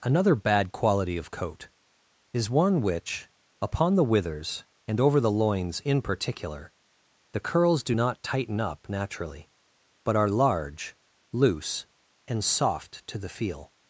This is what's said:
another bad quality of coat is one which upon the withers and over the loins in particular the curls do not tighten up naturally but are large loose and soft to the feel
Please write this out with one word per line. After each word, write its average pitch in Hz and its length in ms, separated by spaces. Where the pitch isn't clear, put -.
another 170 300
bad 104 380
quality 98 440
of 82 140
coat - 400
is 113 160
one 160 320
which - 480
upon 165 320
the 190 100
withers 85 600
and 110 120
over 143 200
the 117 100
loins 104 540
in 139 160
particular - 720
the 104 60
curls 170 440
do 127 100
not 117 300
tighten 113 380
up - 280
naturally 87 640
but 110 120
are 107 140
large 92 680
loose 113 540
and 110 160
soft - 640
to - 100
the 98 120
feel 90 420